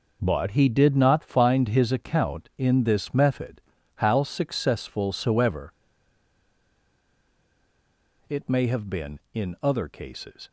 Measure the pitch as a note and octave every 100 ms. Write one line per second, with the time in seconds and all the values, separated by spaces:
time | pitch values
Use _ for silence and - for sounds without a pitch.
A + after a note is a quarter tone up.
0 | _ _ F#2 D#2 F#2+ A2 C#3 A2+ D3 C3+
1 | C3 D#3 - C3 B2 C3 A#2+ B2 A#2 B2+
2 | - E3 F#2+ D#2+ - - B2+ B2+ A#2 G#2
3 | - C3 C#3+ - - - _ _ _ -
4 | G#2+ B2 C#3+ - E3 - C#3 A#2 - -
5 | G2 - - A2+ A#2+ D2+ C#2+ _ _ _
6 | _ _ _ _ _ _ _ _ _ _
7 | _ _ _ _ _ _ _ _ _ _
8 | _ _ _ C#3+ - B2+ B2 B2 G#2 F#2
9 | D2 D2 _ A2+ F#2+ F2 C#3+ B2+ D#2 -
10 | C#2 - - - -